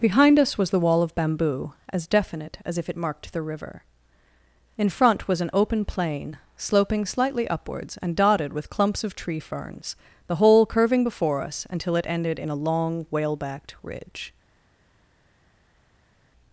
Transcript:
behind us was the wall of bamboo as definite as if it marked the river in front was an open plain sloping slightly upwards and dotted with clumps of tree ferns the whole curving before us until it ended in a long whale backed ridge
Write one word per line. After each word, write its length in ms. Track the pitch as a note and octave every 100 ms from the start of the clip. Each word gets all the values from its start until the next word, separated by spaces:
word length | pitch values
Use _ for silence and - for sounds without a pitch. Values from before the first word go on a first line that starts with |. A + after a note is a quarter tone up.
behind 380 | A3 G3+ C#4+ D4
us 180 | C4+ -
was 140 | F#3
the 80 | F#3
wall 240 | E3+ E3
of 100 | E3+
bamboo 600 | - D#3+ D#3 D#3+ C3+ D3+ - -
as 140 | F3+ D#3+
definite 500 | G#3 G3+ D#3 D#3 -
as 140 | - E3+
if 100 | E3+
it 80 | E3+
marked 360 | E3+ D3 -
the 80 | E3+
river 400 | D#3 D#3 - - _ _ _ _ _ _ _ _ _
in 140 | - G#3
front 380 | - B3 G3 -
was 140 | E3+
an 100 | E3+
open 320 | G3 G#3+ A3
plain 520 | G3+ - E3+ C#3+ C#3+ D3+ _ -
sloping 480 | - G3+ G3+ G#3+
slightly 420 | G3+ - C4+ B3+ A#3
upwards 500 | E3+ - - - -
and 140 | F3+
dotted 360 | E3 G3+ G3+ D3
with 200 | D3 -
clumps 320 | - G3+ G3+
of 100 | G#3+
tree 260 | - - D#3+
ferns 560 | - C#3+ - - - - - _
the 120 | - D#3+
whole 280 | G#3+ A3
curving 400 | A3 A3+ A3+ B3
before 380 | A#3+ - D#3+ C#3
us 240 | D3 - -
until 260 | F3 F3+ E3+
it 100 | E3+
ended 320 | E3+ E3 D#3
in 100 | D#3
a 60 | D3
long 520 | D#3 E3 E3 E3 D#3+
whale 260 | D3+ D3+ D3+
backed 380 | C#3 C#3 - -
ridge 500 | - - - - - _ _ _ _ _ _ _ _ _ _ _ _ _ _ _ _ _ _ _ _ _ _